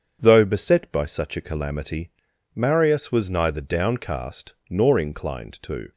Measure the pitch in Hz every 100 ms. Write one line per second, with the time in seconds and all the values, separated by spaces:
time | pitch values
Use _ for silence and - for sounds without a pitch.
0 | _ _ 113 113 101 101 - 170 - 76
1 | 73 - 78 82 - 78 73 73 71 78
2 | 85 _ _ _ _ - 127 160 160 151
3 | - 120 95 90 82 76 69 85 98 123
4 | - 67 62 - - _ _ 90 127 120
5 | 76 76 82 65 57 - - 67 50